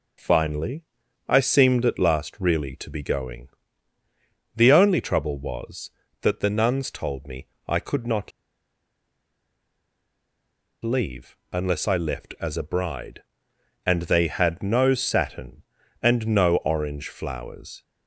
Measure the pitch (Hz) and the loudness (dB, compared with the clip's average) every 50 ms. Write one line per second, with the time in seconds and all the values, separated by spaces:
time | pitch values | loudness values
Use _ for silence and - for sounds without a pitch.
0 | _ _ _ _ - - 87 80 80 78 76 76 78 98 135 165 _ _ _ _ | _ _ _ _ 0 2 4 4 4 0 -2 -4 -4 -4 -6 -8 _ _ _ _
1 | _ _ _ _ _ - 120 139 131 - - 143 131 127 127 123 117 123 - - | _ _ _ _ _ 2 2 2 4 4 4 4 4 6 4 2 0 0 0 2
2 | 90 82 80 76 73 - - - 92 90 82 78 73 65 65 - - - 73 76 | 2 2 2 2 -2 -8 -10 -2 0 0 0 0 -2 -6 -8 -10 -12 -8 -8 -8
3 | 69 - 71 67 65 64 60 58 62 - _ _ _ _ _ _ _ _ _ _ | -4 -4 -4 -4 -4 -8 -10 -12 -16 -20 _ _ _ _ _ _ _ _ _ _
4 | _ _ _ _ _ _ _ _ _ _ _ 113 117 123 135 165 202 208 185 139 | _ _ _ _ _ _ _ _ _ _ _ 4 6 6 8 8 6 4 2 0
5 | - - 92 80 73 76 71 69 69 69 64 60 - - - - - - _ _ | 0 0 0 0 0 -2 -6 -4 -6 -6 -8 -8 -10 -12 -14 -16 -16 -18 _ _
6 | _ _ _ _ - 104 104 _ - 101 104 107 110 120 131 135 131 - - - | _ _ _ _ 0 0 0 _ -2 0 2 2 2 2 0 -2 -4 -6 -8 -6
7 | - 73 69 67 67 69 65 65 - _ _ _ _ - 82 87 - - - 127 | -6 -6 -6 -6 -8 -10 -12 -12 -12 _ _ _ _ -2 -2 -2 -2 -2 -4 -4
8 | 117 117 113 104 - - _ _ _ _ _ _ _ _ _ _ _ _ _ _ | -2 -2 -2 -2 -4 -8 _ _ _ _ _ _ _ _ _ _ _ _ _ _
9 | _ _ _ _ _ _ _ _ _ _ _ _ _ _ _ _ _ _ _ _ | _ _ _ _ _ _ _ _ _ _ _ _ _ _ _ _ _ _ _ _
10 | _ _ _ _ _ _ _ _ _ _ _ _ _ _ _ _ - 113 123 131 | _ _ _ _ _ _ _ _ _ _ _ _ _ _ _ _ -4 -2 0 0
11 | 104 69 64 62 - - _ _ _ _ - 90 92 92 87 - - 107 95 90 | -2 -4 -6 -12 -16 -20 _ _ _ _ -6 -4 -2 -2 -2 -2 0 0 0 0
12 | 85 78 71 - - _ - _ - 80 71 80 73 - 87 90 92 82 69 64 | 0 -2 -4 -4 -8 _ -10 _ -6 -4 -4 -6 -6 -4 -2 -2 -2 -4 -6 -8
13 | 57 53 - - _ _ _ _ _ _ _ _ _ _ _ _ _ 92 90 87 | -10 -12 -16 -20 _ _ _ _ _ _ _ _ _ _ _ _ _ 0 0 0
14 | 82 - 90 85 85 78 - - 90 85 85 - - 98 110 123 131 135 131 - | 2 2 2 4 4 2 2 2 0 0 0 -2 -4 0 0 2 2 2 2 0
15 | - - - 98 73 - - - 65 - - - _ _ _ _ _ _ _ _ | -2 -2 0 0 0 -2 -6 -14 -14 -14 -16 -20 _ _ _ _ _ _ _ _
16 | - 120 123 117 110 113 107 101 92 87 87 82 - 76 80 78 76 73 73 71 | 0 2 2 2 0 2 2 4 4 4 4 2 2 0 0 0 -2 -4 -6 -8
17 | 71 - - - - 71 65 60 60 57 50 50 52 - - - _ _ _ _ | -10 -12 -10 -8 -8 -6 -6 -8 -10 -12 -14 -14 -16 -18 -18 -20 _ _ _ _
18 | _ | _